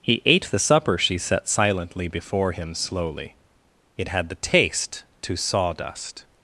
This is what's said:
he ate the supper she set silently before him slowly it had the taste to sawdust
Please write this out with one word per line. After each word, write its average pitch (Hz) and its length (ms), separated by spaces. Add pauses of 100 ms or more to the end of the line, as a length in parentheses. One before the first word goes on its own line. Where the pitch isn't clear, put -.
he 117 220
ate 160 240
the - 80
supper 110 400
she 90 220
set - 280
silently 95 600
before 95 460
him 82 260
slowly 78 580 (640)
it 90 120
had 87 200
the - 60
taste - 720 (160)
to - 160
sawdust - 880 (180)